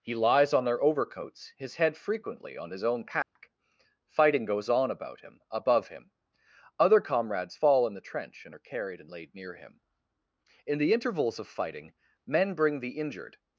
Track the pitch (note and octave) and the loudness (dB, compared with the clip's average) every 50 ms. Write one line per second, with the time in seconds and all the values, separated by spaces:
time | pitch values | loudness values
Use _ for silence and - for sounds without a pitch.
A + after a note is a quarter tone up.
0 | _ A#2 A#2+ A2+ A2 A#2 B2+ C#3+ C#3+ C#3+ D3 C3 B2 B2 B2 A#2+ - D3+ D#3 C#3+ | _ -6 -2 2 4 4 6 6 6 6 4 2 2 2 0 2 2 2 2 2
1 | A#2 - - F#2+ D#2 C#2 _ - - - _ _ C#3 B2 - - E3 D#3+ D#3 - | -2 -4 -4 -10 -10 -12 _ -18 -20 -20 _ _ -14 -14 -2 0 0 0 0 -4
2 | - - F#3 - C#3 A2 D#2+ - - - C2 C2 E2 E2+ F#2 F#2+ G2+ A#2 A#2+ A#2+ | -6 -6 -6 -4 -6 -10 -12 -10 -14 -14 -12 -12 -10 -10 -8 -2 -2 -2 -2 -2
3 | A2 - - D#3 C#3+ _ _ _ - _ _ _ _ _ _ _ _ _ _ _ | -6 -6 -4 -4 -4 _ _ _ -20 _ _ _ _ _ _ _ _ _ _ _
4 | _ _ _ - D#3 D3+ D3 C3 A2+ G2 - G#2 G#2 A#2+ A#2+ B2+ C3+ A#2+ G2+ E2 | _ _ _ 4 4 6 4 2 0 0 -2 -2 0 0 2 2 2 0 -2 -6
5 | D2 B1+ B1 - - - - _ _ _ A2 A2 - B2+ B2 A2+ G2 - F2 C2 | -8 -12 -12 -16 -20 -20 -20 _ _ _ -8 -2 2 4 2 2 2 -2 -16 -18
6 | B1 _ _ _ _ _ _ _ _ _ _ _ - - _ - E3 F#3+ G#3+ G#3+ | -18 _ _ _ _ _ _ _ _ _ _ _ -20 -20 _ 2 4 6 6 4
7 | - - C#3+ A#2+ A#2 A2 G#2 F#2 F#2 F2+ - _ - D3 C#3 C3 B2 A2+ G2+ F#2+ | 4 2 0 0 0 0 -2 -4 -4 -6 -4 _ 4 6 6 6 4 2 -2 -8
8 | _ - - D3 F#2+ - _ - - F2 D#2 - _ - C#3 A#2+ G#2 G2 F2+ E2 | _ -8 -8 -8 -8 -8 _ -18 -18 -18 -18 -18 _ -10 -8 -6 -6 -6 -8 -12
9 | D2+ D#2 F2 E2+ E2 D2 _ F#2+ F#2+ F#2 F2 E2+ D2 A1 _ _ _ _ _ _ | -14 -16 -14 -14 -14 _ _ -14 -12 -12 -12 -14 -18 -20 _ _ _ _ _ _
10 | _ _ _ _ _ _ _ _ _ _ _ _ _ C3+ D3 D3 D3 E3 G#3+ A#3+ | _ _ _ _ _ _ _ _ _ _ _ _ _ -6 -2 0 2 2 2 0
11 | - B3+ G3+ D#3+ C3 A#2 - - G#2 - - - F#2+ E2 D2+ D2+ D2+ - _ _ | 0 -4 -2 0 -2 -2 -2 -6 -14 -12 -6 -6 -6 -6 -6 -12 -16 -16 _ _
12 | _ _ _ _ _ - C#3 E3 F#3+ G3+ F#3 D#3 D#3 D3+ D3 C#3 A#2+ B2 - D3+ | _ _ _ _ _ -2 0 0 0 0 0 0 0 0 0 -2 -8 -8 -6 -6
13 | D3+ D3 A2+ F2+ B1+ A1+ - _ _ _ _ | -6 -6 -6 -10 -14 -16 -20 _ _ _ _